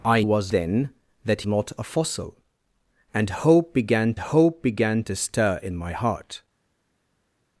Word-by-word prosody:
I 115 -1 +4
was 105 -2 +1
then 105 +12 0 0.3
that 105 -2 0
not 105 0 -1
a - - -7
fossil, 160 -1 -4 0.8
and 105 -1 0
hope 165 - +4
began 115 -2 +2
hope 165 - +3
began 110 -2 +1
to 100 -3 -7
stir 100 -1 0
in 95 -2 -7
my 85 0 -8
heart. - - -4
110 Hz, 135 wpm, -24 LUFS, 105-130 Hz, 0.8 s, I